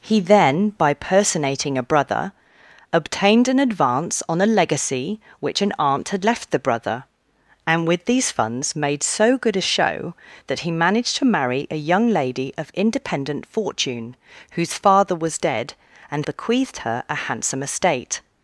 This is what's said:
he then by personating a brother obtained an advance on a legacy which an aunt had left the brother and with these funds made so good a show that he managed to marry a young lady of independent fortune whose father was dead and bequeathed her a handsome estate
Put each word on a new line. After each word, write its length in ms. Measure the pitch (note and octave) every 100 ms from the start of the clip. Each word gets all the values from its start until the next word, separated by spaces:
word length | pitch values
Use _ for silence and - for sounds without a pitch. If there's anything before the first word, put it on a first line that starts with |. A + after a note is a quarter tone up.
he 160 | - G#3+
then 500 | F3 G#3 D3+ D3 G#3
by 240 | - D3+
personating 800 | D3 - F#3+ G#3 E3+ C#3 C3+ D3 C3
a 60 |
brother 500 | B2 D#3 C3+ - F#3 _ _ _ - - _
obtained 560 | E3+ D#3 - G3+ A3+ B3+
an 100 | C4
advance 640 | C4+ G3 C3+ B2 B2 - -
on 120 | E3
a 60 | G#3
legacy 720 | G#3+ D#3+ D3 - B2+ C#3+ G#3+ - _
which 200 | D3 -
an 120 | G3+ -
aunt 320 | C#3+ C3+ -
had 140 | G3+
left 280 | G3+ A#3 -
the 80 | C#3
brother 440 | C3 A#2 G#2+ A#2 - _ _ _ _ _ -
and 200 | E3 E3
with 180 | F3
these 260 | - B3+ B3
funds 440 | - A2 A#2+ C#3 D3+
made 260 | C#3+ D3
so 340 | - - A3 C4
good 200 | A3+ F#3+
a 40 |
show 540 | - - E3 - F3+ - - - -
that 140 | C3
he 100 | E3+
managed 460 | E3 E3+ A3 A#3+ -
to 80 |
marry 420 | C4+ F3 B2+ B2+ D3
a 80 | D#3
young 320 | D3 F#3 A#3+
lady 460 | F#3 C3 C3 C3+ -
of 140 | D3+
independent 720 | - G#3+ C4 - D#3 C#3 C#3+
fortune 720 | - - G3 - - A#2+ A2+ B2 _ - -
whose 200 | - E3+
father 440 | - G3+ G3 G3 F3
was 200 | E3 -
dead 360 | E3+ A#2 B2+ - _ - -
and 180 | D3
bequeathed 540 | D3 - - B3 C4 -
her 240 | A#2 A#2 -
a 180 | D3 -
handsome 360 | B2 - C3+
estate 580 | C#3 - F#3 C3 - - _ _